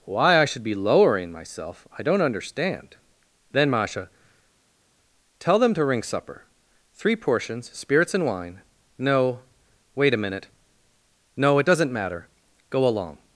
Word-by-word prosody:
"Why 170 -1 +5
I 155 - +6
should 135 -4 -6
be 110 -2 -4
lowering 95 -2 +3
myself, 80 -1 -14
I - - -9
don't - - +2
understand." - - -4 0.6
"Then, 140 +2 +3
Masha, 110 -5 -3 1.3
tell 175 +5 +3
them 240 -2 +4
to 155 -7 0
ring 125 -6 -1
supper; - - -9 0.5
three 210 +4 0
portions, 120 - -4
spirits 155 +7 +1
and 190 -5 0
wine.... 90 - -6 0.4
No, 130 -1 +1 0.5
wait 140 0 +3
a - - +2
minute.... 100 -2 -6 0.9
No, 140 +2 +4
it 145 - +2
doesn't 170 -5 +3
matter.... 90 -7 -6 0.4
Go 130 -1 +1
along." 100 -11 -3
130 Hz, 140 wpm, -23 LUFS, 100-150 Hz, 1.3 s, I